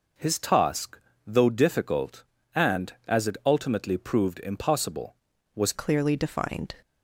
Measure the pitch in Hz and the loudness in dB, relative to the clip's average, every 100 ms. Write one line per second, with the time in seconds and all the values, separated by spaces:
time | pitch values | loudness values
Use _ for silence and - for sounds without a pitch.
0 | _ _ 156 - - 151 76 - - - | _ _ -4 -4 2 4 4 -2 -12 -16
1 | _ _ - 117 120 113 160 - - 73 | _ _ 2 4 4 4 2 2 -2 -2
2 | 67 - _ _ _ 156 151 92 92 - | -4 -10 _ _ _ 0 0 0 -4 -12
3 | - 113 110 95 139 147 139 104 - 92 | -2 0 0 -2 0 2 0 -4 -2 -4
4 | - 120 95 85 95 98 - 147 - 73 | 0 0 0 -2 -10 -4 0 0 -2 -8
5 | 60 _ _ _ _ - 101 - - 147 | -12 _ _ _ _ -2 -2 -2 -2 0
6 | 147 147 156 - - - 196 - _ _ | 0 0 -2 -4 -6 -6 -10 -12 _ _